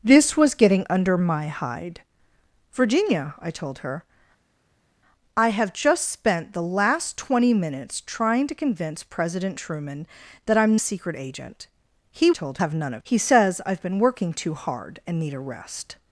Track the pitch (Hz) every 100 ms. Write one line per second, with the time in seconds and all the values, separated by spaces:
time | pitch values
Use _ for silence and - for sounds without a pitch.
0 | 214 277 - - 302 - 208 190 - 185
1 | 185 180 175 156 151 147 131 120 175 170
2 | _ _ _ _ _ _ _ - 247 294
3 | 415 180 151 - 175 - 147 135 131 147
4 | _ _ _ _ _ _ _ _ _ _
5 | _ _ _ - 226 202 202 - 294 349
6 | - - 220 170 - - 170 190 208 311
7 | - - - 247 247 220 160 135 - -
8 | - - 226 233 285 311 294 190 156 156
9 | - - 170 180 190 - - 156 143 143
10 | 165 - - - - 220 220 220 - 190
11 | 175 139 135 131 127 - - _ _ _
12 | _ - 339 339 147 - 170 160 143 113
13 | - 226 - 247 196 180 - 185 180 196
14 | 240 254 175 160 170 151 - 123 76 -
15 | - 170 156 139 135 107 - - - -
16 | _